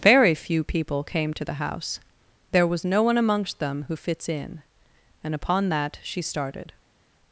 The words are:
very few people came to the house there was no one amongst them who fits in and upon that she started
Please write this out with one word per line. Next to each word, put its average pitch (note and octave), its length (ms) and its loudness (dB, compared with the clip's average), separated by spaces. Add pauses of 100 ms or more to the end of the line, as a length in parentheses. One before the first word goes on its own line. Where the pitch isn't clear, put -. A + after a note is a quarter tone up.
very A3 320 8
few D#3+ 300 -2
people D3 400 -2
came D#3 320 -2
to D3+ 100 -6
the D3 160 -6
house - 380 -6 (500)
there F3 160 4
was E3+ 180 -2
no F#3+ 200 2
one A#3 160 4
amongst G#3 400 0
them C#3+ 280 -4
who D#3+ 80 -4
fits - 320 -6
in D3+ 360 -8 (600)
and D#3 120 -2
upon F#3+ 340 0
that D3 320 -2
she - 220 -8
started - 500 -6 (580)